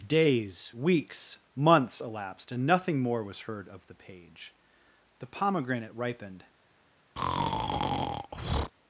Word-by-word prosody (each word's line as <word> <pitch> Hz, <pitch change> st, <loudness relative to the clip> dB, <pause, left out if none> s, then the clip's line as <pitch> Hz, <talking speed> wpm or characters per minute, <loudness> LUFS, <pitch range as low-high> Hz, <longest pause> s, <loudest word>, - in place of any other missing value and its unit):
Days, 120 Hz, -, +3 dB
weeks, 150 Hz, +5 st, 0 dB, 0.2 s
months 150 Hz, 0 st, +6 dB
elapsed, 105 Hz, -3 st, -9 dB
and 125 Hz, +2 st, -2 dB
nothing 180 Hz, -3 st, +4 dB
more 120 Hz, -3 st, 0 dB
was 100 Hz, -2 st, -11 dB
heard 105 Hz, -4 st, -10 dB
of -, -, -19 dB
the -, -, -20 dB
page. 85 Hz, -3 st, -19 dB, 0.7 s
The -, -, -12 dB
pomegranate 130 Hz, -, -2 dB
ripened 115 Hz, -6 st, -7 dB
120 Hz, 100 wpm, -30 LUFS, 100-150 Hz, 0.7 s, months